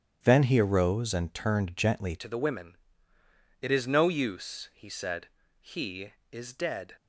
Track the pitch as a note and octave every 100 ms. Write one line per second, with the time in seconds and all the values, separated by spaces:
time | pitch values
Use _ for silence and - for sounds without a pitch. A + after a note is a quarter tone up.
0 | _ _ A#2+ C3 C3 B2+ G2+ G2 F2+ G#2
1 | A#2 F2+ E2+ - A2 G#2+ F#2+ F2 G#2+ -
2 | F#2+ D#2+ G#2+ A#2 D3 A2 F2 _ _ _
3 | _ _ _ _ _ _ C3 C3+ A#2+ C#3+
4 | E3+ D#3 B2 F2+ - - - _ G2+ -
5 | F#2+ E2+ - _ _ _ - F3 A2+ F#2
6 | G2 _ _ A#2 A#2+ B2 E3+ A2 F2+ -